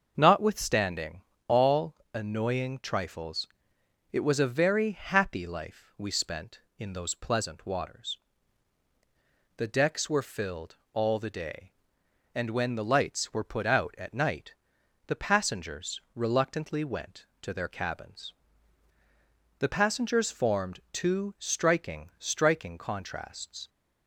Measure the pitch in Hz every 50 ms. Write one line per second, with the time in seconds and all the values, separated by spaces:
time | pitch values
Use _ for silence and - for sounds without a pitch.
0 | _ _ _ - 147 165 202 - 208 214 208 - - - - 110 101 92 85 82
1 | 80 78 85 92 _ _ _ _ _ - 120 123 127 135 143 151 165 160 _ _
2 | _ _ - 113 104 104 107 110 110 120 127 127 131 131 131 131 - - - 101
3 | 92 82 - 87 82 80 80 - - _ _ _ _ _ _ _ _ _ _ _
4 | _ _ - 131 - 147 143 135 143 127 120 143 170 185 202 214 220 220 185 -
5 | - - 175 196 196 - - 95 - - 85 - 78 - - - - _ _ -
6 | 101 101 - - - - 85 78 90 113 - - _ _ _ _ 113 101 92 92
7 | 87 87 - _ - - 120 113 107 101 78 - - 92 92 90 80 - - -
8 | - - - _ _ _ _ _ _ _ _ _ _ _ _ _ _ _ _ _
9 | _ _ _ _ _ _ _ _ _ _ _ - 117 107 - 135 143 156 - -
10 | - - 151 143 131 - - - 104 95 90 80 82 - - _ _ _ _ 110
11 | 110 107 110 107 110 107 - 95 85 78 - - 92 - _ _ _ _ _ _
12 | _ _ _ _ _ _ _ 123 120 113 110 123 123 123 123 110 107 107 131 143
13 | 104 - _ - - - - 113 107 _ - 117 98 107 131 120 82 73 - -
14 | 95 - - 117 151 143 85 - - - - _ _ _ _ _ _ _ _ _
15 | _ - 151 - - - 202 208 208 - - 92 80 80 73 76 - - - -
16 | _ _ _ 117 117 113 117 131 135 - - 156 156 - - 151 156 139 107 85
17 | 71 - - - - _ _ _ - - 92 90 90 85 - - 92 87 80 -
18 | - - - - - - - _ _ _ _ _ _ _ _ _ _ _ _ _
19 | _ _ _ _ _ _ _ _ _ _ _ _ 143 135 - 170 202 214 - -
20 | 240 220 240 233 220 - - - 127 113 104 98 95 92 90 - _ _ - -
21 | - 175 185 196 202 202 - _ - - - - - 165 170 165 - - 82 76
22 | 76 87 _ _ - - - - 156 156 160 156 - 87 85 82 - - - 98
23 | 90 - - - - - - - - _ - - - _ _ _ _ _ _ _
24 | _